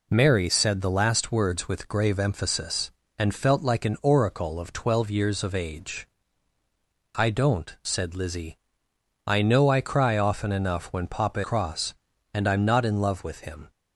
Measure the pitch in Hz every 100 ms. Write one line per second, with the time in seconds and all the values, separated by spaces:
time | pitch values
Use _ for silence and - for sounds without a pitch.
0 | _ 107 147 113 87 - 110 98 92 95
1 | 107 113 - 117 98 87 - 95 - 104
2 | 107 98 101 - - - - - - _
3 | _ - 104 - 135 139 - 117 110 110
4 | 143 143 101 - 85 85 85 - 120 113
5 | 110 104 104 101 98 95 82 78 - -
6 | - _ _ _ _ _ _ _ _ _
7 | _ - 113 107 143 98 - - - -
8 | 90 90 92 87 82 - _ _ _ _
9 | _ _ - 104 104 123 143 135 - 143
10 | 127 107 101 101 104 98 95 87 - 92
11 | 87 - 104 104 95 113 87 80 - -
12 | _ _ _ 104 101 98 104 120 117 104
13 | 101 92 82 - - 78 76 _ _